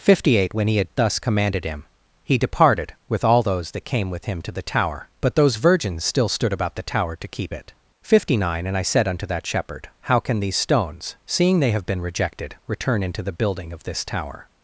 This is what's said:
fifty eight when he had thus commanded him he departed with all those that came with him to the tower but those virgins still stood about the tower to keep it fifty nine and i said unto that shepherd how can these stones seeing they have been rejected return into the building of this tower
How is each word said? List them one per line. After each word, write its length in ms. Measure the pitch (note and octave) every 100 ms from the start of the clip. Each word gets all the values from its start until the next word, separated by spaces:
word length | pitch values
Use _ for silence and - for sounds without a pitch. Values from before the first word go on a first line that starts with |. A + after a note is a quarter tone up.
fifty 260 | - F#3+ D#3+
eight 260 | A2 F#2
when 120 | G#2+ G#2+
he 100 | G#2+
had 100 | F#2
thus 240 | - A2 -
commanded 440 | - G#2 G#2 F#2+
him 200 | E2 D2 - _ _ _
he 140 | - B2+
departed 560 | B2+ - D#3 G2 - - _
with 160 | A2
all 160 | A2+ A#2+
those 300 | G#2+ F#2 E2+
that 160 | F#2+ -
came 240 | A#2+ F#2+
with 140 | F2+
him 180 | - F2+
to 80 | -
the 100 | F#2
tower 480 | - B2+ F2 D2 - _
but 120 | B2+
those 220 | D#3 C#3+ A2
virgins 480 | D#3+ F3+ G#2 E2
still 240 | - - A2+
stood 240 | - A2
about 220 | F#2 F2
the 80 | -
tower 340 | - A2+ F2 E2
to 100 | -
keep 280 | - F2+
it 220 | D#2+ - _ _ _
fifty 360 | - G#3+ - A#2
nine 280 | F2+ E2 F2+
and 100 | F#2+
i 60 |
said 240 | F2+ B2 G2
unto 180 | F2+ F#2+
that 200 | E2+ -
shepherd 420 | F#2+ - - - _ -
how 80 | B2
can 220 | - A2
these 160 | G2+ -
stones 580 | - C3+ E2 D#2 - - -
seeing 340 | - F3+ F#3
they 100 | C3
have 160 | G#2+ F2+
been 140 | F#2
rejected 560 | F2 - F2+ - D2 - -
return 380 | A2 - A2+
into 180 | F#2 F2+
the 80 | F#2+
building 420 | E2+ G#2+ F#2 E2
of 120 | E2
this 200 | - E2+
tower 440 | - F#2+ D2 - - _